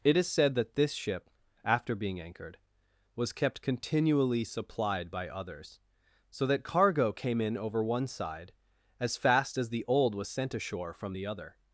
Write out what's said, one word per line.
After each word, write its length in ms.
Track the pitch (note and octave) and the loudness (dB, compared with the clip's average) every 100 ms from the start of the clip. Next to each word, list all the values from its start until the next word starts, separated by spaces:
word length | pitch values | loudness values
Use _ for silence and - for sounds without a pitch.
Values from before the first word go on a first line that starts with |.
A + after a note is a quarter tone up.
It 140 | D3 D#3+ | 6 4
is 100 | F3 | 2
said 280 | - C#3+ | 2 4
that 200 | B2 A2 | 2 -2
this 180 | - D3 | 0 0
ship, 360 | - - F#2 _ _ _ _ | 0 -4 -6 _ _ _ _
after 300 | G#2 A#2+ - | 2 2 2
being 240 | G#2 G2+ F#2 | -4 -4 -6
anchored, 380 | E2+ - E2+ - _ _ _ _ _ | -10 -12 -16 -16 _ _ _ _ _
was 180 | - A#2+ | -4 -4
kept 280 | - C#3 - | 0 -2 -2
continually 800 | - B2 - D#3 D#3 D3 C3 A#2+ | -4 -4 0 2 4 4 4 2
supplied 680 | A2 - - - G#2+ F#2+ F2 | -2 -6 -8 -2 -2 -2 -4
by 160 | F#2 F2+ | -8 -6
others, 520 | F#2 F#2 D2+ D2 - _ _ _ _ _ | -8 -8 -12 -16 -20 _ _ _ _ _
so 140 | - C3 | -4 0
that 160 | C#3 | 0
cargo 480 | - E3 G3 D3 A2+ | 0 4 4 4 2
came 280 | - C3 A#2 | 0 -2 0
in 180 | A2 A2 | 0 -2
over 260 | G#2+ A2 | -2 0
one 240 | A2 A#2+ C3 | 0 0 -2
side 460 | - E2+ D#2+ F2+ _ _ _ _ _ | -4 -6 -6 -14 _ _ _ _ _
as 180 | A#2+ - | -4 0
fast 400 | C3+ B2+ C3+ - | 4 4 2 -4
as 120 | A#2 | -2
the 160 | A#2 | -4
old 300 | A#2 C3+ B2+ | 2 4 4
was 140 | G2+ G2+ | 0 -6
sent 240 | - C3 | -4 -4
ashore 400 | A2+ - F#2 E2+ | -4 -6 -6 -8
from 220 | - G2+ | -8 -8
the 120 | F#2+ | -6
other. 340 | G2 G2 D#2 _ _ | -6 -8 -10 _ _